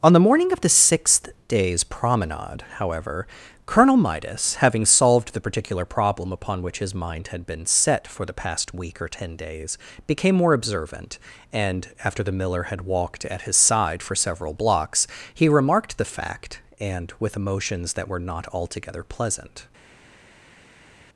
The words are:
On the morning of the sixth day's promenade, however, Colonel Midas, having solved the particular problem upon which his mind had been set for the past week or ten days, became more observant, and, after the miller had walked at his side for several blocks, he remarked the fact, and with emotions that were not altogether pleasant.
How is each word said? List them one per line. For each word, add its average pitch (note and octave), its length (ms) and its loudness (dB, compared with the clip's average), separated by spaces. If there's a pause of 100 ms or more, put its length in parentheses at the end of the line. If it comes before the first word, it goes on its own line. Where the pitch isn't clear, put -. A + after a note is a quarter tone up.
On E3 100 10
the F3 140 8
morning E4 240 4
of F4+ 100 -2
the - 80 2
sixth - 600 4 (180)
day's F#2 360 0
promenade, G2 800 -2 (160)
however, E2 480 -4 (400)
Colonel C4 300 6
Midas, F#2+ 580 0
having A#2 280 4
solved A#2+ 520 6
the - 60 -4
particular G2+ 440 -4
problem G2+ 460 0
upon F#2 320 -6
which F2 160 -8
his G2 160 -6
mind E2+ 320 -6
had F2 180 -10
been E2 220 -8
set - 400 2
for - 180 -8
the - 80 -12
past - 400 -6
week F2 260 -10
or E2 80 -6
ten E2+ 280 -10
days, D#2+ 420 -10 (300)
became F#3 260 0
more F3 220 4
observant, G#2 640 -6 (340)
and, F#2+ 360 -2 (140)
after G#2+ 200 -4
the F#2+ 80 -2
miller F#2 320 -2
had F#2 180 -8
walked F2+ 440 -4
at - 180 -8
his G2 120 -2
side F#2+ 460 4
for - 140 -6
several E2 400 -4
blocks, F#2+ 500 2 (300)
he D#3+ 120 4
remarked D3 520 2
the - 120 -2
fact, - 500 -12 (180)
and F#2 400 -6
with G#2+ 160 -4
emotions G2 580 -4
that F#2 160 -8
were F2+ 100 -4
not F2 320 -6
altogether F2 520 -8
pleasant. - 640 -6 (1500)